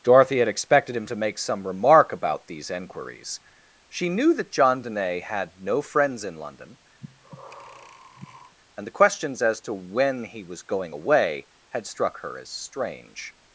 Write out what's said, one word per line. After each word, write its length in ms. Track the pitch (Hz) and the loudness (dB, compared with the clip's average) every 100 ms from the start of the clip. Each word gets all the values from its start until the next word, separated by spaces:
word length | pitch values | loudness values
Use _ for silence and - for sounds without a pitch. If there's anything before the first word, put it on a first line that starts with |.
Dorothy 360 | - 127 131 135 | 8 8 8 4
had 80 | 110 | 2
expected 480 | 101 - 143 139 | 0 4 2 4
him 100 | 120 | -8
to 100 | 107 | -6
make 220 | 110 107 101 | -4 -4 -4
some 300 | - 104 95 | -6 -4 -6
remark 440 | 92 123 156 131 | 0 8 8 6
about 360 | 95 82 76 - | -2 -4 -4 -8
these 240 | 80 73 | -14 -8
enquiries. 680 | 90 92 80 64 57 58 - _ _ _ _ _ | -10 -10 -14 -14 -14 -14 -14 _ _ _ _ _
She 220 | - 175 | -6 -2
knew 240 | 185 311 | 2 2
that 180 | 285 185 | 2 -2
John 300 | - 131 127 | 4 4 4
Dene 400 | 120 104 92 90 | -2 -2 -2 -2
had 320 | 87 107 90 92 | -4 -4 -6 _
no 240 | 95 127 | -2 -2
friends 420 | 143 151 143 120 | 0 0 0 0
in 140 | 98 80 | -10 -10
London, 420 | 73 69 64 131 _ _ - 131 _ - - - - - - - - - - - - _ _ - | -14 -14 -20 -20 _ _ -20 _ _ -20 -20 -20 -20 -20 -20 -20 -20 -20 -20 -20 -20 _ _ -14
and 100 | 104 | -14
the 40 | |
questions 500 | - 202 - 151 120 | 2 2 2 -8 -2
as 200 | 113 110 | -2 -2
to 120 | - | -8
when 520 | 101 90 107 139 131 | -10 -6 -2 -2 -2
he 180 | 110 113 | -10 -14
was 200 | 90 85 | -14 -16
going 300 | - 98 87 | -6 -6 -6
away 580 | 76 92 143 92 71 - _ _ | -8 2 2 2 -4 -12 _ _
had 160 | 127 104 | -10 -8
struck 340 | - 113 - | -4 -4 -4
her 180 | 76 64 | -12 -12
as 120 | 65 | -14
strange. 840 | - - 135 110 67 55 52 - _ _ | -16 -14 -8 -8 -8 -16 -18 -18 _ _